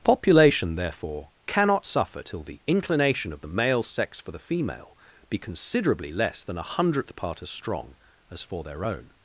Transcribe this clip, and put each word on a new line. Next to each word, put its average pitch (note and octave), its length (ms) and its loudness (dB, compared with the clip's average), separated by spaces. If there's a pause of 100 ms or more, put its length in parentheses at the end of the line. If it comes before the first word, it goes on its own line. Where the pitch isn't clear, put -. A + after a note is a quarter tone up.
Population D3 720 6
therefore D#2 540 -6 (160)
cannot G3+ 420 2
suffer - 380 -2
till - 220 -10
the D2 240 -12
inclination C#3+ 680 0
of D2 80 -10
the D#2 80 -12
male A#2 340 2
sex - 380 -4
for - 100 -12
the D#2+ 80 -12
female B2+ 580 -4 (340)
be G#2 80 -2
considerably F2+ 760 -2
less F#2+ 300 -2
than F2 160 -6
a E2 40 -6
hundredth - 540 0
part E2+ 260 -6
as - 80 -12
strong - 440 -6 (360)
as E2+ 120 -10
for F2 200 -8
their D2 220 -8
own. C#2+ 280 -6 (120)